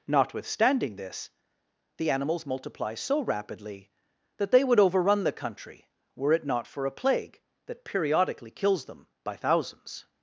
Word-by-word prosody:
Notwithstanding 245 - +2
this, 95 -2 -9 0.7
the 160 - -1
animals 155 +5 -1
multiply 130 -5 -5
so 280 - 0
rapidly 105 - -6 0.5
that 200 -1 -2
they 255 +1 +8
would 245 -4 +5
overrun 195 +1 +5
the - - +2
country 120 -6 -10 0.3
were 140 +4 +2
it 165 -2 +1
not 120 -4 -2
for 135 - -6
a 135 - -1
plague 265 - -1 0.2
that - - -11
periodically 155 - 0
kills 195 -4 0
them - - -17 0.2
by - - -5
thousands. - - -2
155 Hz, 145 wpm, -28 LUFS, 120-205 Hz, 0.7 s, they